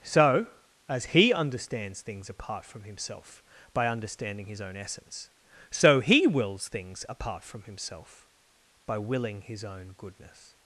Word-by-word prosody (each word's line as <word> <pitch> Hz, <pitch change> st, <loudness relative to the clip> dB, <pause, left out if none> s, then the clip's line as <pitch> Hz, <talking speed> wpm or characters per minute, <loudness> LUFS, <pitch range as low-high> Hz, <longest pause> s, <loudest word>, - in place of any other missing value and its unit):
So, 155 Hz, +8 st, +5 dB, 0.4 s
as 130 Hz, -3 st, -3 dB
He 185 Hz, +9 st, +8 dB
understands 120 Hz, -9 st, -5 dB
things 100 Hz, -4 st, -13 dB
apart -, -, -10 dB
from 110 Hz, -, -18 dB
Himself 105 Hz, -2 st, -12 dB, 0.3 s
by 120 Hz, -1 st, +1 dB
understanding 105 Hz, -3 st, -6 dB
His 105 Hz, 0 st, -12 dB
own 95 Hz, -1 st, -11 dB
essence, 100 Hz, 0 st, -10 dB, 0.4 s
so 140 Hz, -3 st, +8 dB
He 280 Hz, -, +7 dB
wills 100 Hz, -, -1 dB
things 95 Hz, 0 st, -10 dB
apart -, -, -9 dB
from -, -, -15 dB
Himself -, -, -13 dB, 0.6 s
by 110 Hz, -, -4 dB
willing 110 Hz, -1 st, -4 dB
His 110 Hz, +2 st, -13 dB
own 95 Hz, -3 st, -13 dB
goodness. 95 Hz, -4 st, -20 dB
105 Hz, 140 wpm, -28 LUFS, 100-130 Hz, 0.6 s, He